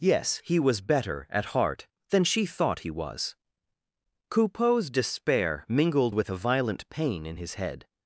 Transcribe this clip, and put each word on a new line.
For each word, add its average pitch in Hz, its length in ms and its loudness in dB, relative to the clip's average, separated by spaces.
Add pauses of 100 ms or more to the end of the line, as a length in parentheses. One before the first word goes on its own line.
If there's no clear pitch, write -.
Yes, - 400 2
he 170 160 2
was 127 220 2
better 95 480 -2
at - 240 -2
heart 92 320 0 (240)
than 190 140 4
she 214 240 0
thought 127 320 -2
he - 100 -6
was. 78 460 -6 (960)
Coupeau's 226 580 2
despair 117 800 0
mingled 135 460 2
with 104 160 0
a 92 80 -4
violent 120 520 -2
pain 104 380 -4
in 82 120 -8
his 87 180 -10
head. 76 320 -6 (180)